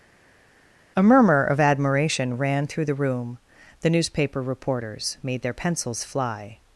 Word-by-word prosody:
A 190 - +4
murmur 210 - +7
of 145 0 0
admiration 140 -3 +2
ran 140 +2 -1
through 160 - -4
the 145 -1 -2
room. 125 -3 -4 0.4
The 165 - +1
newspaper 150 -4 0
reporters 125 -5 -5
made 125 -3 -5
their 120 0 -5
pencils 150 -10 -4
fly. 115 -5 -6
140 Hz, 135 wpm, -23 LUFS, 125-150 Hz, 0.4 s, murmur